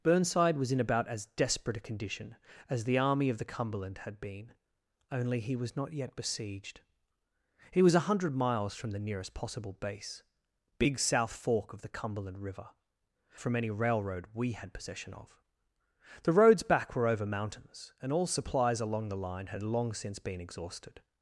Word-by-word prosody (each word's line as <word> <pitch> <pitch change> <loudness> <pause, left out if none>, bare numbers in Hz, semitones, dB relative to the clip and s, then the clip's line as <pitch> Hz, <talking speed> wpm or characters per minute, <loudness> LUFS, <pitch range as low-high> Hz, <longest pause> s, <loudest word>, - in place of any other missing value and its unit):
Burnside 170 -1 +5
was 130 -1 -1
in 135 - +3
about 115 -1 +2
as 110 -4 -6
desperate - - 0
a - - -10
condition 105 -2 -8 0.3
as 120 -5 -1
the 130 0 +3
Army 140 +1 +4
of 120 - -1
the - - -6
Cumberland 100 -5 -6
had 105 0 -11
been, 105 +4 -11 0.6
only 125 -2 -1
he 125 +4 -3
was 120 -2 -5
not 140 +3 -4
yet 135 -5 -6
besieged. 105 -3 -5 0.9
He 185 - +6
was 175 -2 +9
a 175 0 +5
hundred 185 -8 +1
miles 120 -6 +1
from 110 +1 -7
the 100 - -5
nearest 100 -3 -6
possible 105 -4 -8
base, 100 +1 -8 0.6
Big 140 -3 +4
South 115 0 +3
Fork 115 -4 -1
of 110 -1 -15
the - - -10
Cumberland 100 -4 -7
River, 100 0 -10 0.7
from 120 - -2
any 115 -1 0
railroad 105 -4 -1
we 120 +1 -2
had 95 -2 -12
possession - - -10
of. - - -19 0.8
The 170 - +4
roads 220 -1 +10
back - - +2
were 120 -2 +3
over 110 -3 +1
mountains, 105 0 -7
and 130 +2 -4
all 175 +2 +2
supplies 120 -6 +1
along 110 -1 -3
the 95 - -4
line 95 0 -7
had 95 +2 -7
long 115 +1 -1
since 100 -1 -7
been 95 -2 -7
exhausted. 85 0 -11
115 Hz, 180 wpm, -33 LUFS, 100-130 Hz, 0.9 s, roads